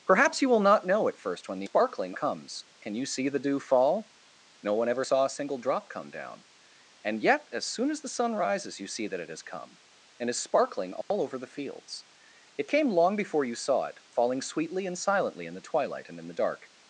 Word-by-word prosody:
Perhaps 315 - +6
you 275 - +4
will 230 -3 +6
not 200 -1 +7
know 185 - +4
at - - -3
first - - -7
when 95 - -7
the 100 0 -7
sparkling 100 - +1
comes. - - -5 0.2
Can 105 - -8
you 125 +5 -3
see 135 0 -1
the 140 0 -1
dew 140 0 -1
fall? 135 - +3 0.5
No 105 0 0
one 115 +2 +1
ever 130 +2 +1
saw 135 +1 +3
a - - -1
single 140 -1 -5
drop - - -2
come 70 - -10
down, - - -13 0.6
and 105 +1 -2
yet 295 +4 +4
as - - -3
soon 250 +6 -1
as 305 -1 -3
the 260 - -10
sun 240 -2 -1
rises, 200 - -2
you 100 - -9
see 110 0 -5
that - - -6
it - - -9
has - - -11
come, - - -13 0.4
and 120 0 -2
is 120 - -1
sparkling 90 +1 +1
all 195 +2 -3
over 130 -1 -3
the 130 0 -11
fields. 140 +2 -10 0.5
It - - -5
came 295 0 +4
long 180 +2 +4
before 160 -8 0
you 120 -2 -5
saw - - +1
it, - - -11
falling 125 +2 +1
sweetly 175 +5 -3
and 180 0 -5
silently 195 - 0
in 85 - -11
the 95 - -12
twilight - - -3
and 85 - -15
in 85 0 -13
the 85 - -12
dark. - - -3
140 Hz, 230 wpm, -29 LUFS, 120-200 Hz, 0.6 s, not